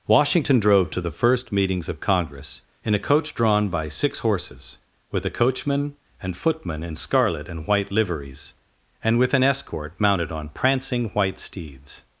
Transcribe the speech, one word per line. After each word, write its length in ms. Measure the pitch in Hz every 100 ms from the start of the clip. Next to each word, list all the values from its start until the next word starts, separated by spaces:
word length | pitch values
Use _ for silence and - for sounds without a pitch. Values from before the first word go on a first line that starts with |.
| -
Washington 520 | 117 147 175 - 127
drove 300 | 104 98 87
to 120 | -
the 100 | 85
first 400 | - 120 123 -
meetings 360 | 101 95 92 85
of 120 | 82
Congress 600 | - 92 78 69 73 - _ _
in 120 | 113
a 40 | 104
coach 360 | - 151 156
drawn 340 | - 113 104 104
by 180 | 82 78
six 320 | - 147 -
horses, 600 | 113 98 - 64 - - _ _ _
with 140 | 98
a 40 | 90
coachman 640 | - 123 131 143 143 143 143 _ _
and 140 | 92
footman 480 | 82 165 156 85 78
in 120 | 82
scarlet 520 | 78 - 135 113 80 76
and 200 | 82 80
white 240 | 101 101
liveries, 600 | 104 95 78 69 67 - _ _ _ _ _
and 160 | 113 117
with 140 | 123
an 100 | 135
escort 500 | 135 131 - 80 76 -
mounted 320 | 104 95 82
on 180 | 78 76
prancing 600 | - 131 135 - 123 113
white 280 | 110 95 90
steeds. 680 | - 95 78 67 67 - _ _